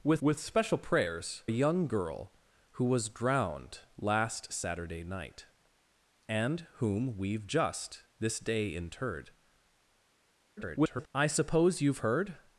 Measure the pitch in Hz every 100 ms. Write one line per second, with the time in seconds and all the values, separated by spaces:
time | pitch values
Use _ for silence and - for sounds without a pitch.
0 | 147 160 147 151 - 226 214 160 - 165
1 | 87 82 - - - 117 143 180 156 110
2 | 82 71 - _ _ _ _ - 123 127
3 | 110 - 120 139 98 71 64 - - -
4 | 101 107 110 - - - 92 87 85 82
5 | 85 95 69 - - _ _ _ _ _
6 | _ _ - 110 117 170 165 - 113 98
7 | 131 98 98 107 101 156 117 - - -
8 | _ _ 110 - - 113 104 82 85 -
9 | 127 78 - _ _ _ _ _ _ _
10 | _ _ _ _ _ - 95 80 156 -
11 | - 135 151 - 151 160 175 170 143 131
12 | 110 131 202 160 -